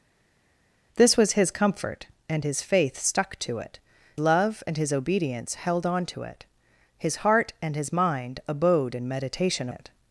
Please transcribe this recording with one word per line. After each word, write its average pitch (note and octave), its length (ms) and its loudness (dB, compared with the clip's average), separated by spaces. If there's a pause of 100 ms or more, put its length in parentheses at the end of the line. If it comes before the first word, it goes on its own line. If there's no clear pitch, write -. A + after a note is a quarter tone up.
(960)
This A#3+ 200 6
was G#3+ 160 4
his G3 180 4
comfort, - 560 -2 (220)
and D#3 160 -4
his C#3+ 160 -2
faith E3 380 2
stuck - 420 -2
to A#2 180 -6
it, - 200 -12 (400)
love F3 480 2
and D#3 100 -4
his D3 160 0
obedience C3+ 640 -2
held F3 320 -2
on F3+ 200 0
to - 160 -10
it, - 220 -14 (540)
his - 180 -4
heart A3 360 2 (100)
and D#3 120 -4
his D3 180 -4
mind C#3 560 -2
abode D3 460 2
in B2 120 -6
meditation C3+ 640 -4
it. - 200 -16 (220)